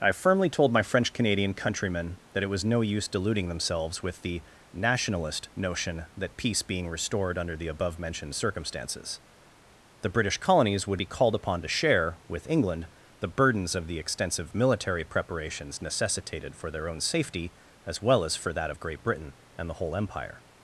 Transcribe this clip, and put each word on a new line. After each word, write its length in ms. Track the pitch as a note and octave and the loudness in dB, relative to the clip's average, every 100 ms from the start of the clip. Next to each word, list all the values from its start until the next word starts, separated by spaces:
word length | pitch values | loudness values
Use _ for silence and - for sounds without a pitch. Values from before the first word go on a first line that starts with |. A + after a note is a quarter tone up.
I 80 | G2+ | 4
firmly 380 | - F#3 F#3+ F3+ | 4 4 6 4
told 240 | - C#3 | 6 6
my 80 | A#2 | 6
French 320 | G#2 B2+ A#2 | 4 4 4
Canadian 400 | - A2+ G2+ G2 | 2 4 4 2
countrymen 640 | F#2+ A2+ G#2 G2 F2 E2+ F#2 - | 0 -2 0 -2 -2 -4 -8 -4
that 80 | G2 | -2
it 80 | G2 | 0
was 160 | G2 | 0
no 160 | G#2+ A#2+ | 2 4
use 260 | A2 G#2 - | 4 0 0
deluding 420 | G2+ F#2+ G#2+ F2+ | 0 2 2 0
themselves 520 | E2+ - E2+ D#2+ E2+ | -2 -2 0 -2 -4
with 220 | F#2 - | -6 -4
the 180 | F2+ E2+ - - - | -6 -6 -8 -20 -14
"Nationalist" 720 | E2+ A2+ B2 - F#2 D#2 - - | -2 0 2 0 -2 -2 -6 -8
notion 500 | - F#2+ F2 - E2 D#2+ - | -4 -4 -2 -4 -6 -10 -8
that 200 | F#2 - | -8 -2
peace 260 | B2+ G2 | -2 -2
being 260 | - F#2 E2+ | -2 -4 -4
restored 480 | E2+ - G#2+ F#2 F2+ | -4 -2 -2 0 -2
under 180 | F2 | -4
the 120 | D#2 E2 | -4 -6
above 320 | D#2 F2+ E2 | -2 -4 -2
mentioned 340 | E2 - D2 | -8 -8 -8
circumstances, 840 | C#2+ A2+ F2+ D2+ D2 A#1+ - - - - - - - - - - - | -2 -2 -2 -8 -8 -8 -8 -10 -12 -14 -20 -20 -20 -20 -20 -20 -6
the 80 | G#2 | 0
British 300 | A#2 G2+ - | 2 2 0
Colonies 480 | - F#3 A2 G2 G2+ | 6 6 6 2 0
would 140 | F#2+ | -2
be 80 | |
called 300 | G2 - A#2+ | -4 2 2
upon 260 | G#2 - F2 | 4 -2 -4
to 60 | D#2+ | -2
share, 500 | - D#3+ G#2 E2 E2 - | 0 4 4 2 -2 -8
with 220 | E2+ - | -8 0
England, 380 | D#3+ G2+ E2 E2+ - - - | 2 2 -2 -8 -16 -20 -8
the 80 | G2 | -4
burdens 480 | G#2 C3+ G#2+ F2+ | 4 4 4 0
of 100 | F#2 | -2
the 140 | E2 D#2+ | -4 -6
extensive 560 | - - F#2 - E2 | -6 -2 -2 -2 -4
military 480 | G2 B2+ A#2 - E2+ | 2 2 2 0 -2
preparations 760 | D#2 F#2+ - E2+ D#2 - C#2+ C#2 | 0 -2 -2 -6 -6 -8 -10 -8
necessitated 760 | D#2+ - G#2+ - - D#2+ C#2 | -6 -2 -2 -2 -6 -10 -10
for 160 | - E2 | -8 -8
their 180 | D#2 E2 | -6 -6
own 100 | E2 | -4
safety 520 | - E3 D3 F2 E2+ - - - | -2 0 -2 -4 -8 -12 -20 -14
as 160 | - E2+ | -10 -2
well 220 | G#2+ B2+ | 4 4
as 120 | D#2+ | 2
for 180 | - - | -2 -2
that 180 | E2 D#2 | -2 -4
of 100 | D2 | -4
Great 240 | E2+ D2+ | -8 -4
Britain 300 | A#2 D#2 D2+ - - - | -4 -4 -6 -16 -18 -8
and 120 | E2+ | -8
the 100 | D#2 | -4
whole 180 | E2+ F2+ | -4 -2
Empire. 440 | G#2 - G1+ - - - | -4 -6 -10 -14 -20 -20